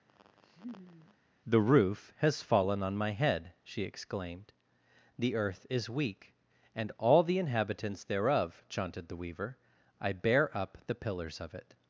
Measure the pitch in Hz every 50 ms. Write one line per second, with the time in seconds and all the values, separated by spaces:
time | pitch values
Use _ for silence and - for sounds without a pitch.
0 | _ _ _ - - - _ _ _ _ _ 165 196 247 226 196 185 180 170 165
1 | 156 - _ _ _ _ _ _ _ 117 113 113 104 113 147 139 98 92 107 -
2 | - - _ - - 156 143 - - - 117 101 92 95 101 98 98 95 98 101
3 | 107 107 104 98 143 143 95 82 82 87 - _ _ - - 113 95 90 - -
4 | - _ - 101 90 87 87 92 107 - _ _ _ _ _ _ _ _ _ _
5 | _ _ _ - 120 123 104 113 104 101 92 - - - 131 123 98 113 110 147
6 | 151 110 95 _ - - _ _ _ _ _ _ _ _ _ 117 113 101 - -
7 | 110 117 139 170 170 165 180 185 185 147 120 113 107 101 104 - - 104 101 -
8 | - - 107 98 101 127 147 120 92 82 - - _ _ - 117 98 87 - 95
9 | 85 - 95 85 90 87 82 - 98 120 135 _ _ _ _ _ _ _ _ _
10 | - 101 98 92 - 113 120 139 156 - - 104 95 - - - - - 120 -
11 | - 113 95 90 82 80 - - 85 82 - 92 - _ - _ _